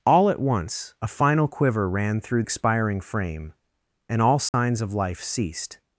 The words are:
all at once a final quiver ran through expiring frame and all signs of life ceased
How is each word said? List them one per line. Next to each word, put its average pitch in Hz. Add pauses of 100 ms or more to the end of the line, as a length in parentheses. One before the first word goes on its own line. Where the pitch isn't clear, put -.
all 185
at -
once 113
a 113
final 151
quiver 110
ran 104
through 117
expiring 110
frame 80 (560)
and 113
all 127
signs 120
of 104
life 92
ceased - (200)